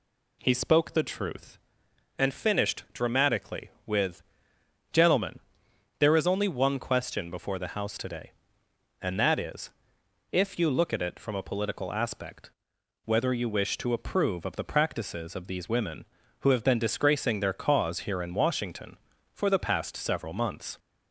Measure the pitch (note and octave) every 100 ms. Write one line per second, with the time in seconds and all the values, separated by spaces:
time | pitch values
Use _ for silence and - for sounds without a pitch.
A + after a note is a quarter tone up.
0 | _ _ _ _ - B2 - D#3+ - E3
1 | C#3 - F#2+ - - - _ _ _ _
2 | _ - C#3 - G#3+ F3+ G#2 - - -
3 | A#2+ B2+ C#3+ A2 - - - _ - G#2+
4 | F#2+ E2+ _ _ _ _ _ _ _ D#3+
5 | E3+ C3+ F2+ - _ _ _ _ _ _
6 | D3 D#3+ D#3 F#3+ G3+ C3 C3+ C3+ - B2+
7 | - - E2+ F2 - F#2+ F2+ G#2 G#2 -
8 | F#2+ E2 - _ _ _ _ _ _ _
9 | F#2+ F#2 C3+ C3+ E2 - - _ _ _
10 | _ _ _ E3 G3 - E3 C3+ E3+ G2
11 | F2 - - G2+ - G2+ G#2 - F#2+ G#2
12 | A#2 - E2 - - _ _ _ _ _
13 | - A2+ B2+ B2 A#2+ G#2 G2+ - B2 A#2
14 | - F#3 C#3 F2+ F#2 F#2+ G2 D3 D#3 -
15 | - E2+ E2 F#2+ F#2 F#2 F2 A#2 F#2+ D2+
16 | - _ _ _ C#3 B2+ C3 A#2+ A2 -
17 | D3 D3 C3 G#2+ G2 F#2 - C#3 E2+ -
18 | - F#2 F2 F2+ D3+ - F#2+ - - -
19 | _ _ _ - G3+ F#3+ - F2+ - -
20 | - F#2 E2 F#2 A#2 D2+ - - _ _
21 | _